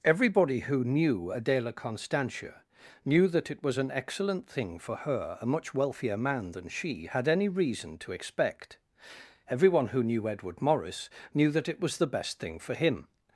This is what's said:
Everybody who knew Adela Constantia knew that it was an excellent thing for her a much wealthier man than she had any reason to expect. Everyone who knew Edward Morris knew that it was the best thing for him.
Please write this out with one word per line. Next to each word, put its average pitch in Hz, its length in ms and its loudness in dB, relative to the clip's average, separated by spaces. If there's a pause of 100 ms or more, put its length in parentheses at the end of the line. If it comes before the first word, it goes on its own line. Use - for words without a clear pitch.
Everybody 170 580 4
who 131 220 0
knew 123 480 2
Adela 120 400 0
Constantia - 920 -4 (420)
knew 165 220 6
that 165 240 0
it 147 100 -8
was 131 160 0
an 135 140 0
excellent 190 580 -4
thing 90 300 -4
for - 160 -6
her 90 440 -4
a 113 60 -10
much 139 300 -2
wealthier 131 420 0
man 117 360 -2
than 90 160 -10
she 98 360 -6
had 127 220 0
any 185 200 4
reason 131 520 -2
to - 120 -10
expect. - 680 -4 (680)
Everyone 143 420 4
who 127 120 2
knew 113 260 0
Edward 98 320 -8
Morris 117 480 0 (280)
knew 147 160 6
that 156 180 0
it 160 100 -6
was 160 200 -4
the 165 80 4
best - 320 -6
thing 85 180 -8
for - 160 -8
him. 127 360 0 (260)